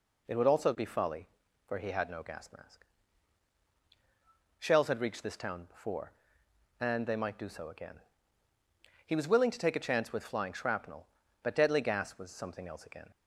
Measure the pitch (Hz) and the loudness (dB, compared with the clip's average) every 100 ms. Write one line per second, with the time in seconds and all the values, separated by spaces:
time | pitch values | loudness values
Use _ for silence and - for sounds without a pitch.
0 | _ _ - 117 127 151 151 120 110 - | _ _ -4 4 6 6 4 0 -2 0
1 | 87 80 90 _ _ _ _ 101 98 95 | -2 -2 -12 _ _ _ _ -6 -2 -2
2 | 87 85 80 78 - - - - _ _ | -2 -4 -10 -12 -14 -20 -20 -20 _ _
3 | _ _ _ _ _ _ _ _ _ _ | _ _ _ _ _ _ _ _ _ _
4 | _ _ _ _ _ _ - 156 143 117 | _ _ _ _ _ _ 4 6 6 0
5 | 117 - 107 - 104 90 87 - 113 85 | 0 -2 -8 -6 -6 -6 -10 -10 -6 -6
6 | - _ _ _ _ _ _ _ 120 117 | -6 _ _ _ _ _ _ _ -2 0
7 | 117 110 107 101 101 - 80 82 87 - | 0 0 -2 -4 -10 -8 -12 -10 -14 -14
8 | _ _ _ _ _ _ _ _ - - | _ _ _ _ _ _ _ _ -20 -20
9 | - 156 151 226 254 - 165 151 - 120 | -2 -2 4 6 6 4 0 2 2 0
10 | 110 110 - 113 95 - 131 107 - 78 | 2 -6 -2 -2 -2 -2 -2 -2 -4 -16
11 | - _ _ _ 123 135 151 151 120 104 | -18 _ _ _ -2 4 4 4 2 0
12 | - - 92 - 92 90 90 78 - 82 | -2 -8 -14 -10 -10 -8 -10 -12 -14 -18
13 | 78 - | -18 -20